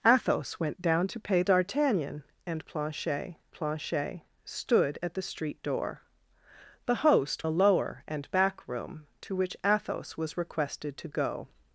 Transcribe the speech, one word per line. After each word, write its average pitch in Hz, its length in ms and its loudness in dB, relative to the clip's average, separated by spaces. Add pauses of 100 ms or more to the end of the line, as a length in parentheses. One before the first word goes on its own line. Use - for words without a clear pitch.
Athos 202 540 2
went 151 220 -2
down 175 280 2
to - 100 -8
pay 185 240 2
D'Artagnan 185 800 2 (240)
and 165 200 -4
Planchet 151 720 -4 (160)
Planchet 151 680 -4 (220)
stood 160 600 0
at 170 100 -4
the 185 80 -4
street - 400 -6
door. - 400 -4 (880)
The 247 80 2
host 175 500 4
a 160 60 0
lower 165 580 2
and 147 240 -6
back 190 380 0
room, 123 380 -6 (160)
to 196 120 -6
which 185 300 -2
Athos - 520 -2
was 160 200 -4
requested 147 600 -4
to 156 100 -10
go. 123 380 -4 (280)